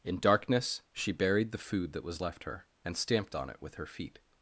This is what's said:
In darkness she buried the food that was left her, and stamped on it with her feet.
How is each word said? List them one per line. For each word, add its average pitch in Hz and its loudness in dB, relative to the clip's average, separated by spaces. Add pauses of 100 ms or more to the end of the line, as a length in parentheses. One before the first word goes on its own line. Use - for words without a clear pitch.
In 90 -2
darkness 117 4 (100)
she - -4
buried 101 2
the 107 -8
food 90 -2
that 80 -6
was 85 -6
left 87 -4
her, - -10 (180)
and 90 -4
stamped 107 0
on 65 -4
it - -12
with - -12
her 78 -8
feet. - -10 (220)